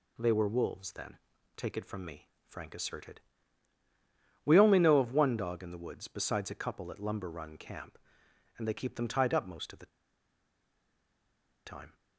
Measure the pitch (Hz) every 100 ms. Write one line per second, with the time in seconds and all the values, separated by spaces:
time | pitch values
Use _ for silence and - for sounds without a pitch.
0 | _ - 117 110 104 117 107 95 95 -
1 | 71 - _ _ _ - 117 110 90 95
2 | 87 76 _ _ _ - 78 85 - 78
3 | - - _ _ _ _ _ _ _ _
4 | _ _ _ _ - 170 214 190 170 143
5 | 120 135 139 113 90 90 87 87 85 87
6 | - 98 - 107 101 101 127 - 87 90
7 | 104 107 92 82 78 78 - 90 - -
8 | _ _ _ _ _ - 113 107 127 -
9 | 120 - 127 160 101 82 - - - _
10 | _ _ _ _ _ _ _ _ _ _
11 | _ _ _ _ _ _ - 71 76 _
12 | _